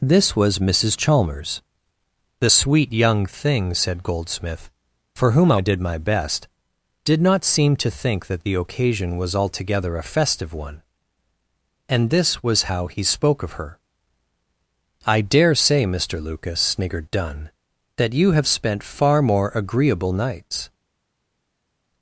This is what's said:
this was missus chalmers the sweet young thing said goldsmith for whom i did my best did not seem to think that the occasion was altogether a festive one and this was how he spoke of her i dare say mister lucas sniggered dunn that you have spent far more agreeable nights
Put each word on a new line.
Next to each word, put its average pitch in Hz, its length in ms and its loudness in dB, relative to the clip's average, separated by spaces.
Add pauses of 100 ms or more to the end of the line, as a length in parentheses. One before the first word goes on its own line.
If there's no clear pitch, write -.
this 165 320 2
was 101 240 2
missus 95 360 2
chalmers 85 680 0 (760)
the 117 100 2
sweet 135 460 2
young 113 320 2
thing 98 500 -2
said 87 260 -4
goldsmith 85 680 -8 (440)
for 123 180 2
whom 160 200 6
i 107 80 4
did 95 220 0
my 85 160 -4
best 80 500 -4 (560)
did 156 180 0
not 185 220 2
seem 147 320 2
to 120 160 -2
think 104 360 -4
that 90 160 -6
the 98 100 -2
occasion 92 640 -2
was 90 180 -4
altogether 98 600 -2
a 82 60 -8
festive 101 500 -4
one 76 300 -12 (1040)
and 117 220 2
this 170 300 0
was 113 300 0
how 90 200 -4
he - 140 -6
spoke 147 400 0
of 85 100 -8
her 78 260 -12 (1300)
i 110 160 2
dare 151 320 4
say 139 320 2
mister 87 340 -4
lucas 80 400 -8
sniggered 85 500 -4
dunn 78 380 -4 (480)
that 117 160 0
you 175 200 4
have 151 140 2
spent 107 360 -2
far 147 400 2
more 101 320 2
agreeable 101 580 0
nights 101 560 -6 (1300)